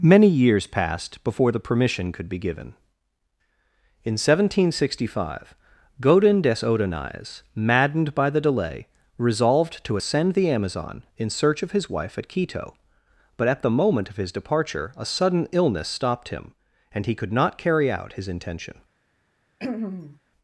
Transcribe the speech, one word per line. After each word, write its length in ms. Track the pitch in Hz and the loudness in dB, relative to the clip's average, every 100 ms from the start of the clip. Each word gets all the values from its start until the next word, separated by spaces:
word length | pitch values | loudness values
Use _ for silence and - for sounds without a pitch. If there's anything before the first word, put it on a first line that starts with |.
Many 220 | 165 202 | 8 8
years 400 | 208 151 123 104 | 8 6 6 4
passed 580 | - 101 82 80 - - | 0 -4 -2 -4 -8 -8
before 280 | 123 113 123 | -6 0 0
the 80 | 113 | 0
permission 520 | - 120 123 - 90 | -2 0 0 0 -6
could 160 | - 87 | -6 -10
be 120 | 92 | -6
given. 340 | 95 78 64 - _ _ _ _ _ _ _ _ _ _ _ _ | -6 -6 -12 -20 _ _ _ _ _ _ _ _ _ _ _ _
In 140 | 113 110 | -6 -2
seventeen 540 | - 160 202 196 180 | 2 2 2 2 0
sixty 460 | - 143 - 117 - | 2 -4 -2 -6 -4
five 360 | 82 67 - _ _ _ _ - | -6 -8 -14 _ _ _ _ -2
Godin 400 | 131 180 208 202 | 4 6 6 4
des 240 | 143 113 | 2 0
Odonais, 760 | 113 113 98 80 67 - - - _ | 0 0 0 -4 -8 -12 -16 -20 _
maddened 640 | - 110 123 143 156 156 | -4 2 4 2 0 -2
by 160 | 139 139 | 0 0
the 100 | 151 | 2
delay, 460 | 147 123 82 67 - _ _ - | 0 0 -4 -8 -16 _ _ -2
resolved 640 | 120 110 117 143 165 - | -2 2 4 4 0 -6
to 140 | - 104 | -6 -4
ascend 400 | - 147 180 185 | -2 0 0 0
the 140 | 180 | 0
Amazon 540 | 120 98 92 80 - - - | 0 -2 -6 -10 -14 -20 -8
in 120 | 110 | -6
search 320 | - 151 151 | 0 0 0
of 100 | 180 | -4
his 180 | 208 - | -4 -4
wife 280 | 87 82 - | -6 -6 -10
at 120 | - | -6
Quito; 480 | - 90 - - _ _ _ _ _ _ - | -6 -4 -6 -10 _ _ _ _ _ _ -2
but 140 | 117 | 0
at 120 | 139 | 2
the 140 | 127 117 | 0 2
moment 320 | 208 135 95 | 2 2 -2
of 80 | 98 | -6
his 160 | 92 | -6
departure 600 | 101 - 151 156 76 82 - | -8 -2 -2 -2 -6 -10 -10
a 80 | |
sudden 460 | 120 - 185 180 156 | -8 -2 0 2 0
illness 380 | 175 170 87 78 | 0 0 0 -6
stopped 400 | - 127 120 - | -4 -2 -4 -6
him, 260 | 76 - _ _ _ _ | -12 -14 _ _ _ _
and 120 | 107 110 | -6 -4
he 100 | 113 | -4
could 180 | 95 | -4
not 240 | 117 156 - | -2 -2 -2
carry 340 | 175 160 139 | -2 0 0
out 220 | 92 90 | -2 -8
his 160 | - 95 | -12 -8
intention. 500 | 87 - 90 - - _ _ _ _ _ _ _ _ 254 226 208 185 147 151 _ _ | -8 -8 -12 -14 -20 _ _ _ _ _ _ _ _ -10 -8 -8 -10 -14 -20 _ _